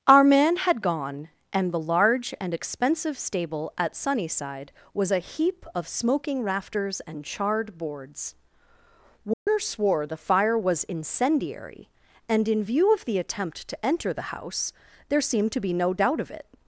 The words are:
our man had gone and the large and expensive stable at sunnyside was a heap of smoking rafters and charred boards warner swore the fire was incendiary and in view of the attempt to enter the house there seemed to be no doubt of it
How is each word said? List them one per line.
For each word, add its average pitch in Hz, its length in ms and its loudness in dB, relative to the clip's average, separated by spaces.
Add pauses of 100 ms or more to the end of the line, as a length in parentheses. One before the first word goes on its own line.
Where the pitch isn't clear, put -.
our 277 160 10
man 285 340 6
had 302 240 0
gone 151 480 -2 (240)
and 185 180 2
the 170 80 0
large 190 600 2
and 175 160 -4
expensive - 640 -2
stable 160 580 -4
at 170 180 -2
sunnyside 156 760 -4 (240)
was 196 160 0
a 185 80 2
heap - 460 -2 (100)
of 175 120 -4
smoking 269 540 -2
rafters 196 640 -4
and 151 180 -10
charred 208 540 -4
boards 147 560 -8 (920)
warner 403 340 -2
swore 185 480 0
the 156 100 -6
fire 208 400 2
was 180 280 0
incendiary 170 1040 -2 (380)
and 220 200 2
in 214 160 2
view 285 320 4
of 392 120 2
the 202 140 0
attempt - 480 -6
to - 180 -8
enter 247 280 0
the - 180 -6
house - 400 -8 (380)
there 294 120 4
seemed 220 320 2
to 247 80 -2
be 185 120 -2
no 180 200 2
doubt 226 280 0
of 160 100 -6
it - 180 -14 (180)